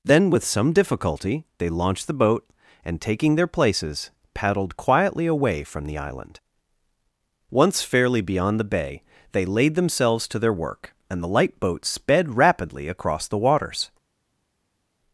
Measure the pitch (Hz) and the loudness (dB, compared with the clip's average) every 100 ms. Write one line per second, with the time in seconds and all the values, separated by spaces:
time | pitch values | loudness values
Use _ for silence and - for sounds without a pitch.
0 | - 151 196 131 - 104 131 170 196 117 | 6 6 6 2 0 0 2 2 2 -2
1 | 92 73 95 147 - _ 87 85 90 95 | -2 -2 -4 -6 -8 _ -4 0 0 -2
2 | - 143 110 113 _ _ _ _ 85 85 | -6 2 2 2 _ _ _ _ -8 -6
3 | 107 110 156 151 175 - 127 - 80 73 | -4 0 2 2 0 2 2 2 -4 -8
4 | - _ _ - 101 101 95 - - 139 | -12 _ _ -4 -2 -2 -4 -4 2 2
5 | 196 - 165 151 131 78 71 80 73 76 | 2 0 -2 0 0 -2 -6 -10 -8 -8
6 | 71 65 50 - _ _ _ _ _ _ | -8 -12 -16 -20 _ _ _ _ _ _
7 | _ _ _ _ _ 127 180 - - 127 | _ _ _ _ _ 2 4 2 0 0
8 | 123 120 92 92 95 107 104 98 69 69 | 2 0 -2 0 0 0 -2 -4 -4 -10
9 | _ _ _ 101 92 104 143 156 175 - | _ _ _ -4 0 2 2 2 -2 0
10 | 120 113 - 113 113 92 73 50 - _ | 0 0 -4 -2 -2 -2 -6 -10 -20 _
11 | _ 92 85 107 185 _ 95 85 - - | _ -8 0 0 0 _ -4 -4 -6 -6
12 | - 156 165 113 165 - 85 67 73 90 | 0 0 2 4 4 4 -6 -8 -10 -6
13 | 85 78 - 104 120 147 - - - _ | -4 -4 -4 0 2 0 -2 -8 -10 _
14 | _ _ _ _ _ _ _ _ _ _ | _ _ _ _ _ _ _ _ _ _
15 | _ | _